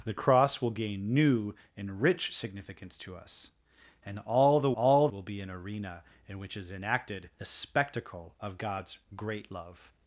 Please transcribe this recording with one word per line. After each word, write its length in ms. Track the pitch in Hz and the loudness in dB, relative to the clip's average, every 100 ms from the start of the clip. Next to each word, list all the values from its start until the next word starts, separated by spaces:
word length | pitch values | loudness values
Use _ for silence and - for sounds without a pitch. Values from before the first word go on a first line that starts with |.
The 100 | 113 | -6
cross 480 | 101 - 127 139 - | 0 6 6 6 2
will 100 | 120 | -4
gain 420 | 110 107 98 101 | -2 -6 -4 0
new 400 | 135 151 120 104 - _ - | 4 4 2 -2 -10 _ -12
and 240 | 101 98 | -10 0
rich 340 | 143 175 - | 0 0 -4
significance 640 | - 107 98 95 95 95 - | -6 -8 -10 -14 -16 -16 -16
to 160 | - | -14
us, 360 | 90 - - - _ _ _ _ _ | -14 -14 -14 -14 _ _ _ _ _
and 140 | 101 101 | -12 -12
all 340 | - 120 139 147 | 0 6 8 8
the 120 | 135 | 4
all 340 | 117 123 139 147 | 4 6 8 6
will 100 | 101 | 2
be 180 | 95 101 | -8 -8
an 100 | 95 | -8
arena 500 | 92 92 104 98 85 - _ - | -8 -8 -6 -8 -10 -18 _ -14
in 120 | 98 | -12
which 180 | 98 107 | -10 -10
is 140 | 90 | -10
enacted 580 | 95 101 123 - 98 87 _ | -6 -2 -2 -2 -12 -12 _
the 80 | |
spectacle 880 | 98 - - 139 139 - - 87 82 _ | -6 -6 -2 -2 0 -4 -10 -14 -16 _
of 160 | 104 92 | -10 -6
God's 400 | 107 98 92 - _ | -6 -6 -8 -16 _
great 360 | 98 107 107 95 | -10 -8 -8 -10
love. 420 | 95 85 90 - _ | -12 -12 -20 -20 _